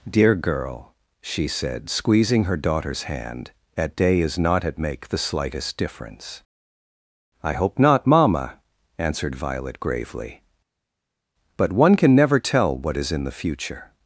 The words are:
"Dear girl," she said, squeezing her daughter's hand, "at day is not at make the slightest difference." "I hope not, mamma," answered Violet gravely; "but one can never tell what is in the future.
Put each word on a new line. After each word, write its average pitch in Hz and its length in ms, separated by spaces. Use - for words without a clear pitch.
"Dear 107 260
girl," 67 580
she - 260
said, 64 420
squeezing 110 560
her 90 120
daughter's 78 460
hand, 62 480
"at 80 180
day 92 240
is 80 180
not 87 280
at 78 140
make 76 300
the - 80
slightest 67 600
difference." - 640
"I 80 100
hope 98 260
not, 135 280
mamma," 120 500
answered 78 380
Violet 65 440
gravely; 58 640
"but 90 140
one 156 240
can 143 220
never 139 240
tell 90 360
what 67 220
is 71 140
in 71 120
the 67 80
future. - 600